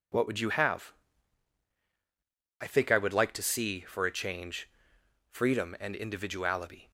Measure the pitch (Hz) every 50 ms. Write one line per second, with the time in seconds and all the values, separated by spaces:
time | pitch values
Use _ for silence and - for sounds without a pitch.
0 | _ _ - 117 113 - 113 104 113 107 101 - 156 131 98 - - - _ _
1 | _ _ _ _ _ _ _ _ _ _ _ _ _ _ _ _ _ _ _ _
2 | _ _ _ _ _ _ _ _ _ _ _ _ 120 107 - 139 127 - 117 107
3 | 101 98 98 104 113 - - - - - - 123 117 107 95 90 - - - 98
4 | 95 92 - - - 98 90 87 87 87 87 - - _ _ _ _ _ _ _
5 | _ _ _ _ _ _ - - 127 127 131 117 90 85 90 - 98 101 98 -
6 | 110 110 104 92 101 95 92 95 90 90 92 90 87 85 - - - _